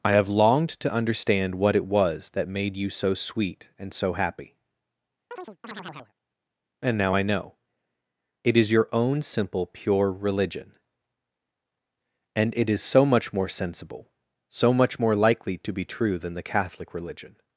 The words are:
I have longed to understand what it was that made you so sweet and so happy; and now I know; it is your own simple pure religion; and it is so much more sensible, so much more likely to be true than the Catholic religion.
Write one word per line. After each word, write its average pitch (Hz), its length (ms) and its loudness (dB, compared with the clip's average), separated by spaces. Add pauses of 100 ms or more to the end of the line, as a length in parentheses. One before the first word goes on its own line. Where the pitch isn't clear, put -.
I 107 100 2
have 101 140 6
longed 110 420 4 (100)
to - 120 -2
understand 104 640 0
what 101 200 2
it 95 100 2
was 95 460 0
that 90 160 -4
made 98 280 -6
you 98 140 -4
so 98 240 -2
sweet - 640 -6
and 95 160 -12
so 92 200 -2
happy; 87 420 -6 (2250)
and 123 140 0
now 98 200 2
I 98 80 2
know; 98 340 -2 (880)
it 117 120 2
is 113 160 4
your 110 200 4
own 131 300 0
simple 95 440 -4
pure 98 460 0
religion; 98 640 -2 (1600)
and 110 220 2
it 113 120 0
is 104 140 0
so 135 240 4
much 127 260 2
more 95 160 -2
sensible, 80 600 -10 (380)
so 123 260 2
much 127 240 2
more 113 180 2
likely 107 420 2
to - 140 -8
be 92 120 -4
true 101 340 -2
than 85 160 -8
the 87 80 -8
Catholic 92 520 -4
religion. 85 440 -12 (180)